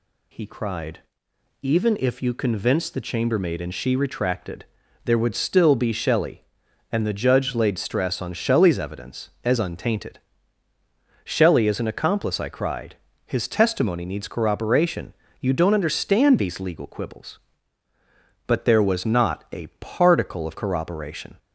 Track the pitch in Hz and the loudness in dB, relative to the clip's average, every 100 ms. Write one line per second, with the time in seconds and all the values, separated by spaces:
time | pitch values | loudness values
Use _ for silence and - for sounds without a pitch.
0 | _ _ _ - 104 - 104 90 80 80 | _ _ _ -12 -12 -6 -6 -4 -6 -10
1 | _ _ _ _ _ _ 131 165 226 220 | _ _ _ _ _ _ 0 2 2 2
2 | 127 - 123 120 131 110 113 151 - - | -2 0 -4 0 -2 0 2 2 0 -8
3 | - 117 117 110 87 82 87 - 131 127 | -4 -2 0 0 -2 -2 -4 -4 -2 0
4 | 139 - 95 90 - - - _ _ _ | -2 -2 -2 -2 -8 -12 -16 _ _ _
5 | - 117 117 - - 185 165 127 120 110 | 0 2 2 -2 0 4 6 4 2 0
6 | - 113 76 - _ _ _ _ _ 113 | 0 0 0 -8 _ _ _ _ _ -2
7 | 107 101 127 131 135 120 110 92 - 107 | 0 2 4 4 2 0 0 0 -4 -2
8 | 92 - 90 87 - 135 185 110 73 71 | -2 -4 -6 -6 2 6 6 4 -4 -8
9 | 64 - - _ 120 123 92 85 117 110 | -14 -16 -20 _ 0 0 0 -4 -4 -4
10 | - - _ _ _ _ _ _ _ _ | -6 -16 _ _ _ _ _ _ _ _
11 | _ _ - - 156 143 107 104 113 - | _ _ -12 4 6 6 2 0 -4 -2
12 | 165 196 95 - 71 - 92 64 69 - | -2 0 -4 -4 -8 -4 -6 -4 -10 -20
13 | _ _ _ 127 - - 226 - 110 85 | _ _ _ -6 -4 0 0 2 -2 -2
14 | 87 101 - - 110 104 110 127 165 - | -4 -6 -6 -2 -2 -2 0 2 0 -4
15 | 87 _ _ _ 131 131 180 214 170 - | -12 _ _ _ -2 2 2 2 0 -4
16 | - 202 285 254 95 - 95 80 71 - | 0 2 4 4 2 -4 -8 -8 -10 -8
17 | 87 - - - _ _ _ _ _ _ | -10 -10 -20 -20 _ _ _ _ _ _
18 | _ _ _ _ - 120 - 113 101 92 | _ _ _ _ -2 0 4 4 4 0
19 | 110 120 104 73 _ 90 87 _ - - | 0 2 2 -2 _ -12 -12 _ -20 2
20 | 180 147 101 90 80 - 104 85 80 82 | 4 4 0 -4 -6 -4 -2 -2 -4 -8
21 | 73 - - - _ | -8 -12 -16 -20 _